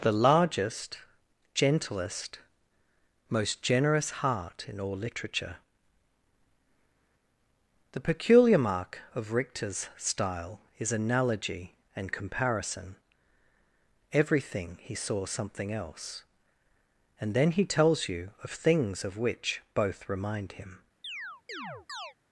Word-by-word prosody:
The 110 - +4
largest, 150 +10 +4 0.6
gentlest, 150 +3 0 0.9
most 110 -2 0
generous 145 +4 +3
heart - - -3
in 100 - -11
all 95 0 -4
literature! 115 +5 -5 2.3
The 135 - -7
peculiar 215 - +8
mark 95 -8 -2
of 115 -3 -6
Richter's 115 -5 -3
style 90 +2 -3 0.2
is 115 0 -2
analogy 110 -6 -1 0.2
and 95 -2 -7
comparison; 100 -3 -3 1.2
everything 135 - +1
he - - -11
saw 95 - -3
something 100 +1 -5
else, 95 -9 -8 1.0
and 105 -1 -4
then 145 +8 +5
he 200 +3 +3
tells 160 -1 +4
you 90 0 -7
of 125 - -11
things 150 - +2
of 100 0 -7
which 120 +1 -2
both - - -1
remind 100 0 -6
him. 95 -1 -18
110 Hz, 95 wpm, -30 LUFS, 95-140 Hz, 2.3 s, peculiar